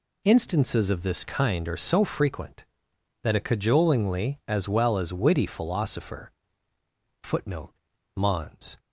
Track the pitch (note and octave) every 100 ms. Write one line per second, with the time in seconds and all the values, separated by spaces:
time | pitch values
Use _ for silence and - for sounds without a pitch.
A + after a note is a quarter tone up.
0 | _ _ G3 A#3+ - D#3 B2+ A#2 G2 F#2
1 | F#2 F2 - - C3+ F2 E2 E2+ - F#3
2 | G#3 - C#3+ - - - - _ _ _
3 | _ _ A#2 G#2 - A2 G#2 C#3+ E3+ B2+
4 | G2+ F2+ A2+ C#3+ - G#2+ F#2+ G#2 A#2+ G2+
5 | E2+ F2+ B2 E3 F#2+ - E2 F2+ - -
6 | - - - _ _ _ _ _ _ _
7 | _ _ - D3+ - E2+ D2+ _ _ _
8 | _ - G2+ F2 D2+ - - - _